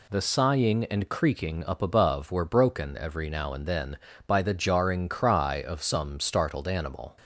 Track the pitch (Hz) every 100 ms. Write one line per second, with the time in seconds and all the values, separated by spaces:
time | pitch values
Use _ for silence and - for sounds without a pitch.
0 | _ 101 - - 131 139 117 110 113 101
1 | 98 - 160 - 82 80 76 92 92 110
2 | 87 71 71 90 85 117 127 - 71 67
3 | 78 78 78 78 71 69 73 85 67 71
4 | - - - 98 92 95 98 90 92 90
5 | 87 - 123 92 71 71 65 80 - 85
6 | 73 71 - 90 78 67 85 92 73 65
7 | 57 -